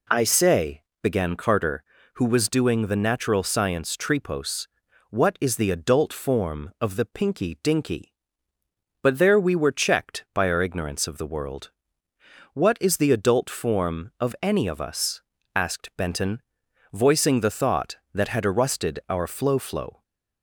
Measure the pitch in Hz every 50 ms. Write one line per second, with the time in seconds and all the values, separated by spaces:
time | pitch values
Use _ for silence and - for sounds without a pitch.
0 | _ _ 113 117 117 - - - 175 180 160 104 82 73 69 - _ _ _ _
1 | - 110 85 98 92 87 87 - - 117 107 95 85 80 69 71 _ _ _ _
2 | _ _ _ - 127 117 117 123 107 - - 131 123 123 117 113 110 92 101 104
3 | 101 110 120 - - - 107 98 92 - - 117 104 95 87 85 82 - - -
4 | - - 147 143 _ - 76 69 69 - - - - _ _ _ _ _ _ _
5 | _ _ - 110 151 196 196 - 151 131 113 - 110 95 90 85 82 - 123 143
6 | 156 - - - - 139 131 117 95 82 76 76 73 80 _ _ 117 104 92 98
7 | - _ _ - 202 202 196 - 98 85 80 _ - 147 156 160 143 - 87 65
8 | - _ _ _ _ _ _ _ _ _ _ _ _ _ _ _ _ _ _ _
9 | - 135 131 135 180 190 208 208 180 180 180 170 151 143 135 - - - 160 92
10 | - - - - - _ _ 101 98 92 85 85 92 90 87 90 78 71 71 -
11 | - - 73 71 80 71 78 76 71 69 67 69 - - _ _ _ _ _ _
12 | _ _ _ _ _ - - - - _ _ 131 160 214 233 - - 190 - -
13 | 151 143 127 107 - 123 120 127 - - - - - 120 110 98 90 85 82 82
14 | 82 113 _ _ 120 123 - - - 196 214 196 123 90 76 73 71 - - -
15 | - - - - _ _ _ _ _ _ _ 95 90 87 - - - - _ -
16 | 95 87 87 - 98 95 107 123 _ _ _ _ _ _ _ _ _ _ - 98
17 | 120 139 156 151 - 156 135 120 101 107 - - 143 127 98 71 - - - _
18 | _ _ - 101 101 - - 113 101 101 90 110 127 135 - - - 82 71 76
19 | _ - 95 90 85 80 - - 127 139 139 131 - - - 78 60 - - _
20 | _ _ _ _ _ _ _ _